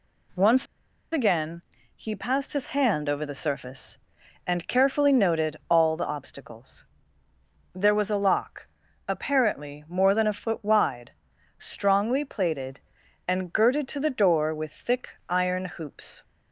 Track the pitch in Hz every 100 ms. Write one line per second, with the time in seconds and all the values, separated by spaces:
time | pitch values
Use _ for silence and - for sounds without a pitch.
0 | _ _ _ 180 202 254 - _ _ _
1 | _ 320 220 170 156 170 _ _ _ _
2 | - 196 226 277 269 285 - 277 262 151
3 | 147 143 147 139 156 135 127 135 - -
4 | _ _ - _ - 175 - 247 269 302
5 | 285 262 190 160 156 143 _ 165 160 160
6 | - 147 - - 135 113 - - - _
7 | _ _ _ _ _ _ _ 185 202 208
8 | 208 202 196 156 - - - _ _ _
9 | - 190 - 277 233 - 147 147 151 180
10 | 190 208 214 202 - 226 202 214 156 123
11 | 123 _ _ _ _ _ - - 202 196
12 | 214 269 285 - 180 143 131 135 _ _
13 | _ _ - 185 180 - 226 269 269 285
14 | 294 254 196 165 151 156 156 - - 247
15 | - - - 180 180 185 185 - 151 -
16 | - - _ _ _